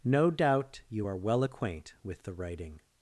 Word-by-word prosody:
'No 145 +7 +6
doubt 135 -4 +2
you 105 -3 -3
are 100 -1 -3
well 115 +7 +2
acquaint 90 -12 -4
with - - -10
the 100 - -9
writing. 85 -3 -9
110 Hz, 180 wpm, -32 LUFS, 90-135 Hz, -, No